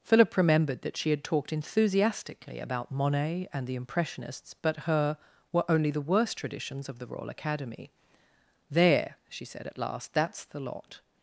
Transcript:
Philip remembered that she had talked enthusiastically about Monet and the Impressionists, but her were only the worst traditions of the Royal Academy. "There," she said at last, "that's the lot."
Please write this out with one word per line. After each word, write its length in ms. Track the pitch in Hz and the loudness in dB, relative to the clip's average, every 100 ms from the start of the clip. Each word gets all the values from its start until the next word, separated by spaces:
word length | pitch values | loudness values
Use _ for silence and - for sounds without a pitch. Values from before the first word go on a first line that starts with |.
Philip 320 | - 226 214 | 6 6 6
remembered 460 | - 170 156 151 127 | 6 6 6 4 -2
that 160 | - - | -6 -2
she 140 | 156 | 0
had 120 | 151 | 0
talked 300 | - 151 - | 0 -2 0
enthusiastically 1040 | 156 - 226 214 190 214 - - - - 123 | -6 0 2 4 4 2 0 -12 -14 -12 -10
about 320 | 120 123 - | -4 -6 -4
Monet 560 | 135 143 143 151 175 180 | 0 2 2 0 -4 -6
and 140 | 139 123 | -6 -4
the 80 | |
Impressionists, 800 | 127 123 - 156 - 123 - - | -6 -2 -2 -2 -6 -10 -12 -16
but 240 | - 160 151 | -2 -2 -2
her 360 | 165 156 147 151 _ _ _ | 0 2 2 -2 _ _ _
were 180 | 170 - | -2 2
only 220 | 160 151 | 2 2
the 100 | 147 | -2
worst 360 | 143 196 240 - | 0 0 0 -4
traditions 520 | 139 107 - 135 139 | -8 -8 -8 -8 -10
of 100 | 120 | -10
the 80 | 120 | -10
Royal 220 | - 113 | -8 -8
Academy. 640 | 120 151 151 127 - - _ _ _ _ _ _ _ _ | -6 -4 -4 -6 -10 -16 _ _ _ _ _ _ _ _
"There," 480 | 151 175 131 - - _ | 4 6 6 2 -10 _
she 160 | - | -14
said 220 | 123 - - | -12 -10 -12
at 100 | - | -6
last, 360 | 120 120 - | -6 -6 -4
"that's 320 | 151 160 - | -2 -2 -6
the 140 | - 151 | -14 -10
lot." 420 | 131 - _ - _ _ | -8 -10 _ -20 _ _